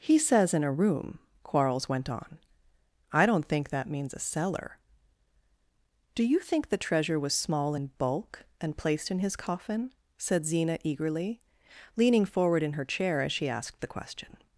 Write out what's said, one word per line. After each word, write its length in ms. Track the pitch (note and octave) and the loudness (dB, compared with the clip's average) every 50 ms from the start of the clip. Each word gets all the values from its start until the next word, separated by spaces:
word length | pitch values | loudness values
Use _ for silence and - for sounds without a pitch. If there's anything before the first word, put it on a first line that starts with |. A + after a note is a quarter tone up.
| - | 6
"He 140 | - D#4 | 6 4
says 380 | D4+ - - C4 A3 F#3+ E3+ - | 4 6 6 6 6 6 6 4
in 80 | D#3 D3 | 2 2
a 80 | C#3+ | 2
room," 480 | C3+ D3+ G3 G#3+ D#3+ - - - - - _ _ _ _ _ | 2 2 2 2 2 0 -2 -8 -12 -14 _ _ _ _ _
Quarles 440 | - - D3 C#3 C3 B2+ C3 - | 0 2 4 4 4 2 0 -2
went 220 | - C3+ C3 C3 - | -2 -2 -2 -2 -4
on. 300 | B2 - - - - - _ _ _ _ _ _ _ _ _ _ _ _ _ _ - | -6 -6 -8 -14 -20 -20 _ _ _ _ _ _ _ _ _ _ _ _ _ _ 4
"I 140 | D3+ F3 | 4 6
don't 200 | A3+ A3+ E3 D3+ | 6 4 2 2
think 220 | - D#3 D3 C#3+ - | 0 -2 -2 0 -2
that 180 | - C#3 - | -4 -4 -4
means 280 | - D3+ C#3+ C#3 - - | -4 -6 -6 -6 -6 -8
a 40 | - | -8
cellar." 600 | - - - D#3 D#3+ G3 E3 - - - - _ _ _ _ _ _ _ _ _ _ _ _ _ _ _ _ _ _ _ _ _ _ _ _ _ _ _ _ | -8 -6 -2 -2 -2 -2 -2 -4 -6 -10 -16 _ _ _ _ _ _ _ _ _ _ _ _ _ _ _ _ _ _ _ _ _ _ _ _ _ _ _ _
"Do 80 | - A#3 | -2 2
you 160 | A#3+ C#4+ F#4+ | 2 2 0
think 300 | - - E4+ D#4 D4 - | 2 0 0 0 0 0
the 80 | G#3 | -4
treasure 420 | F#3+ - - E3+ D#3+ D3+ D3+ D#3+ D3+ | -4 -2 0 0 0 2 0 0 -2
was 160 | C#3+ C#3+ - | 0 0 -2
small 400 | - - - D#3+ D3 C#3+ D3 | -2 0 0 0 0 0 0
in 180 | D3 D3 C#3 C3+ _ _ | -2 -4 -6 -8 _ _
bulk 460 | C3 B2+ C3 F3 A3+ _ - - - _ _ _ | -2 0 0 -2 -4 _ -18 -20 -20 _ _ _
and 160 | - D#3 D3+ | -6 -6 -6
placed 340 | - - D#3+ D3+ D3+ - - | -2 0 0 0 0 -2 -4
in 80 | F#3+ F#3 | -2 -2
his 160 | G3 G3 - | -2 -2 -4
coffin?" 580 | - - - A3+ G3+ - - G#3 A3+ A#3+ C4 _ _ _ _ _ | -6 -6 -6 -6 -6 -4 -6 -6 -4 -6 -8 _ _ _ _ _
said 280 | _ - - - F3 D#3 | _ -2 0 0 0 0
Zena 340 | D#3 E3 E3 E3 D#3+ E3 - - | 0 0 0 2 0 -2 -2 -2
eagerly, 560 | D#3+ C#3+ - D#3 D#3+ D#3 D#3+ F3 G#3 A#3 - _ _ _ _ _ _ - - - - _ | -4 -4 -2 -4 -4 -4 -4 -4 -6 -8 -10 _ _ _ _ _ _ -20 -20 -20 -10 _
leaning 280 | A3+ A#3 B3 A#3+ A3 G3+ | 2 4 6 6 4 2
forward 380 | F#3 - F#3 F3+ F3 E3+ D#3+ | 2 2 2 2 4 2 2
in 120 | D#3 D3 D3 | 0 -2 -2
her 100 | D3 C#3 | -6 -6
chair 360 | - - - F#3+ F#3 D#3+ C#3 | -6 -4 -4 -2 0 0 0
as 120 | C3+ C#3+ | -2 -2
she 160 | - - D#3 C3+ | -2 -4 -4 -4
asked 320 | A#2+ A2+ - - - _ | -4 -6 -8 -10 -10 _
the 120 | - - | -10 -10
question. 440 | - - - - - - - - - _ _ _ _ | -8 -12 -12 -12 -14 -16 -16 -18 -20 _ _ _ _